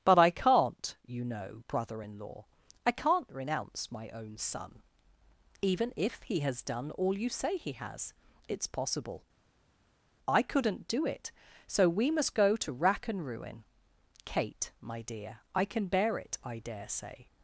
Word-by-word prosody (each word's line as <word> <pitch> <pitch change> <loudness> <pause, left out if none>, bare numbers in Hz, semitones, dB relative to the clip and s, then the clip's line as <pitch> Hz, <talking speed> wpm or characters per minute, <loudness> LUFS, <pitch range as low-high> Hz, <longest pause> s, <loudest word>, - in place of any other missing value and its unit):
But 185 -1 +9
I 170 0 +11
can't, 255 +8 +5
you 120 0 -6
know, 110 -2 -7
brother 115 -1 -3
in 105 -1 -11
law, 105 - -12 0.4
I 240 - +7
can't 310 +4 +3
renounce 135 -1 -4
my 110 -2 -9
own 110 -1 -11
son, - - -5 0.8
even 200 +5 +2
if 210 - -1
he 190 -10 -1
has 135 -4 -1
done 125 +6 -4
all 190 +1 +1
you 235 +5 -1
say 365 +9 -1
he - - -6
has - - -7 0.4
it's - - -1
possible; - - -3 1.0
I - - +7
couldn't 240 - 0
do 260 +8 +1
it; - - -4 0.3
so 190 -3 +5
we 220 - +3
must 310 -3 +2
go 210 +1 +6
to - - -2
rack 190 - +3
and 195 -8 -3
ruin, 115 -2 -9 0.6
Kate, - - -2
my 115 0 -7
dear. 110 0 -9 0.2
I 185 - +5
can 205 +1 -1
bear 195 +4 +3
it, - - -5
I 120 -3 -7
dare 110 -3 -9
say. - - -6
170 Hz, 165 wpm, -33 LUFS, -, 1.0 s, I